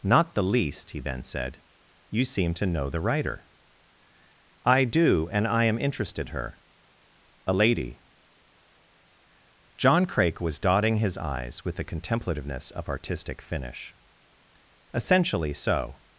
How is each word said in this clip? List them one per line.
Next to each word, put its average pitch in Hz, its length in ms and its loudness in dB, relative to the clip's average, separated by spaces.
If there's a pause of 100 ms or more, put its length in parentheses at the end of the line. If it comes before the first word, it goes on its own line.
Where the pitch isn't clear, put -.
"Not 131 320 4
the 101 80 2
least," 92 480 0
he 76 80 -6
then 65 240 -6
said. 64 360 -6 (500)
"You 120 160 0
seem 85 300 0
to - 100 -2
know 80 240 0
the 80 120 -2
writer." 104 440 -4 (1200)
"I 131 180 4
do, 117 480 4
and 104 160 0
I 113 180 2
am 113 120 2
interested 101 520 -4
her." 62 300 -8 (880)
"A 95 80 0
lady?" 95 480 2 (1800)
John 160 300 4
Craik 90 340 2
was 80 180 -2
dotting 104 400 2
his 101 200 0
i's 64 480 -6
with 85 100 -4
the 80 80 -4
contemplativeness 78 880 -4
of - 160 -8
artistic 71 540 -6
finish. - 520 -8 (1000)
"Essentially 123 580 2
so." 67 480 -2 (180)